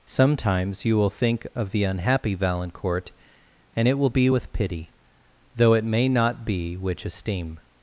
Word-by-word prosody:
Sometimes 100 -9 +1
you 110 -1 +3
will 105 -1 +3
think 115 +2 -1
of 110 -5 -4
the 105 -1 +1
unhappy 100 +4 0
Valancourt, 90 0 -3 0.6
and 115 +1 +2
it 135 +2 +3
will 140 -1 +3
be 130 +1 +3
with 125 -8 +1
pity, 85 -5 -4 0.6
though 115 -1 +6
it 110 -1 +3
may 115 +3 +2
not 120 -2 +1
be 90 -4 -4
which 95 -2 -5
esteem. 90 -3 -6
105 Hz, 160 wpm, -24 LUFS, 90-120 Hz, 0.6 s, though